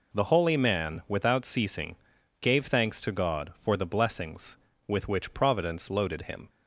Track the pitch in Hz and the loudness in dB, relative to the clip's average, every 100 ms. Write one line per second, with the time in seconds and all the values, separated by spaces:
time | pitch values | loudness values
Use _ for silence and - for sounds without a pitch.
0 | _ 104 104 165 170 151 127 90 80 80 | _ -2 4 6 6 4 4 2 0 -6
1 | - 101 113 131 - - 101 - 78 - | -4 0 2 2 0 -2 -2 -4 -10 -12
2 | _ _ _ _ 123 139 139 127 110 - | _ _ _ _ 2 2 2 0 2 -2
3 | - 98 90 78 73 - - 98 90 101 | -4 0 0 -2 -6 -6 -2 0 0 0
4 | 117 - 80 80 - - _ _ - 101 | 0 -2 -10 -10 -16 -18 _ _ -4 -4
5 | - 95 - - 135 113 85 82 - 98 | 0 -4 -4 0 2 2 -2 -6 -4 -2
6 | 95 80 - - - _ | -2 -4 -8 -12 -14 _